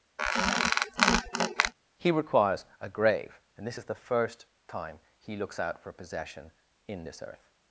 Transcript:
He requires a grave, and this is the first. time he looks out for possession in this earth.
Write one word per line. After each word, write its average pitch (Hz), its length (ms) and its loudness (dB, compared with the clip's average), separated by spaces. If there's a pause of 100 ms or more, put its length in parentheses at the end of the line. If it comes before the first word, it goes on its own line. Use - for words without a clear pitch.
(2000)
He 175 140 2
requires 123 520 2 (160)
a 107 80 -8
grave, 104 520 2 (160)
and 101 100 -10
this 120 120 -8
is 113 80 -10
the 110 100 -6
first. 117 520 -2 (220)
time 80 320 -8 (200)
he 104 160 -10
looks 101 240 -6
out 82 220 -4
for 92 100 -12
possession 82 600 -10 (360)
in 90 180 -10
this - 180 -12
earth. - 300 -16 (200)